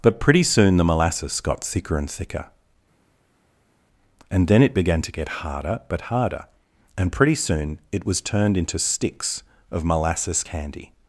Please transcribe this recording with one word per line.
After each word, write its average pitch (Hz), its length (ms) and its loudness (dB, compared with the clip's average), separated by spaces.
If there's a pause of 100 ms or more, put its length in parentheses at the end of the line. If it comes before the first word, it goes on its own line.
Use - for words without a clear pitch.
But 113 180 4
pretty 170 240 4
soon 98 340 4
the 87 60 4
molasses 80 580 0
got - 220 -4
thicker - 340 -4
and 73 120 -4
thicker, - 380 -10 (1800)
and 92 160 2
then 107 160 6
it 131 100 4
began 85 300 2
to - 80 -8
get 78 180 -8
harder 76 600 -6
but 87 140 -4
harder, 117 420 -4 (520)
and 90 140 0
pretty 151 240 2
soon 76 460 -2 (100)
it 98 160 -4
was 95 140 -2
turned 104 360 0
into 85 220 -2
sticks - 640 -4 (280)
of 85 120 -4
molasses 82 600 -2
candy. 73 520 -10 (140)